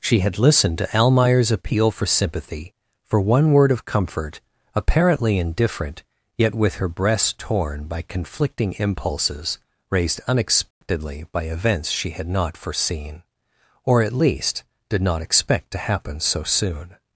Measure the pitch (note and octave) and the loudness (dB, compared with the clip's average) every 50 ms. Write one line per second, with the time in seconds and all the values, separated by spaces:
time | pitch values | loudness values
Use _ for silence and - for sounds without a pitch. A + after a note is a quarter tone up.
0 | - - B2 G2+ F2+ G2+ F2 G2+ A2+ D3 D#3 - - F#2 E2 - G2 - - A2 | 2 2 2 2 2 0 0 4 4 4 6 4 2 2 0 -2 -4 -2 2 4
1 | A#2 B2+ C3 B2+ B2 B2 B2+ B2+ A#2 G#2+ A2+ - - - A2+ G#2+ A2 A2+ - - | 4 6 6 6 4 4 4 4 4 2 0 -2 -2 -2 0 2 2 2 2 0
2 | G#2 - - - G2+ E2+ - D#2+ - - - D#2 E2 - _ _ _ _ _ _ | -2 -2 0 0 0 -2 -2 -8 -8 -8 -12 -12 -12 -14 _ _ _ _ _ _
3 | _ _ - G#2+ F#2+ G2+ A#2 C#3 D#3 D#3 D3 C#3+ C#3 C3+ B2+ A#2+ - - - G#2+ | _ _ 0 2 4 4 4 4 6 6 6 6 6 4 2 0 -2 -2 0 0
4 | F#2 - - E2+ D#2 D2+ - - _ _ _ _ _ _ _ G#2 - - - D#3 | 0 0 -4 -6 -8 -8 -10 -16 _ _ _ _ _ _ _ 2 2 4 4 6
5 | F3 F3+ E3 - A#2 A2+ G2+ F#2 F2 E2+ E2 - A#2 A2+ - - D#2+ D2 D#2 - | 4 4 2 2 2 2 2 2 0 -2 0 0 0 0 0 -4 -8 -8 -8 -14
6 | _ _ _ _ _ _ _ - A2+ A2 G#2+ A2 G#2+ G2 - - F#2+ F2 D#2+ - | _ _ _ _ _ _ _ 0 0 0 2 2 0 0 0 -2 -4 -4 -2 0
7 | F#2 G#2 A2+ G#2 - - - - - - A2+ G2+ E2 D2 D2 D2 D2+ D#2 E2 E2 | 0 0 2 2 0 -4 -4 -8 -6 -4 -2 -2 -2 -2 -6 -8 -8 -6 -8 -8
8 | D#2+ - - F#2+ E2 - - - D3 C3+ _ - A#2 F#2+ - - G#2+ G#2 F#2+ - | -8 -6 -6 -6 -6 -6 -4 -4 -4 -2 _ -2 -2 -2 -2 -2 -2 -2 -2 -2
9 | - E2+ D2 - - - D2 C#2+ D#2 - - _ _ _ _ _ _ _ G2 F#2 | -4 -4 -2 -2 -4 -4 -4 -4 -8 -8 -8 _ _ _ _ _ _ _ 0 0
10 | F2 E2 - - - - B2+ B2 A2 - - - - _ _ _ _ - F#2 D#2 | 0 0 -2 -4 -2 -2 0 0 0 0 0 -2 -2 _ _ _ _ -4 -4 -4
11 | D2+ D2 C#2+ D2 D#2+ - - F2 D#2+ D#2+ E2 E2+ F#2+ A#2 G#2 D#2 D#2 - - - | -4 -8 -8 -10 -12 -6 -6 -6 -4 -4 -6 -2 0 0 0 0 -2 -6 -6 -4
12 | - E2+ D#2 - E2 E2+ F#2 G2 F2 D#2 - - - E2+ - - - - F2 D#2 | -6 -6 -6 -6 -6 -2 0 0 0 -2 -4 -8 -10 -6 -4 -4 -4 -4 -4 -6
13 | D2 D2 D2+ E2 _ _ _ _ _ _ _ _ _ _ _ _ _ C3 B2+ A#2 | -6 -10 -12 -14 _ _ _ _ _ _ _ _ _ _ _ _ _ 2 2 2
14 | A2 G#2 A#2 C3 D#3+ C#3 - D2 - - - - _ _ _ _ _ _ G#2+ F#2+ | 2 0 0 2 2 2 0 0 -6 -6 -6 -8 _ _ _ _ _ _ -2 0
15 | F#2 F#2 E2 D#2+ E2 - - - - - C3+ G2 - _ - - - - G#2 - | 0 0 0 -2 -4 0 0 0 2 2 -2 -2 -2 _ -10 -8 -4 -2 -4 -4
16 | _ - D2+ D#2 - - - D#2 D2+ - - - G#2+ F#2+ E2 D2+ F2 F2 F#2 _ | _ -8 -8 -4 -4 -4 -4 -4 -4 -2 -2 0 0 -2 -4 -6 -10 -14 -18 _
17 | _ _ _ | _ _ _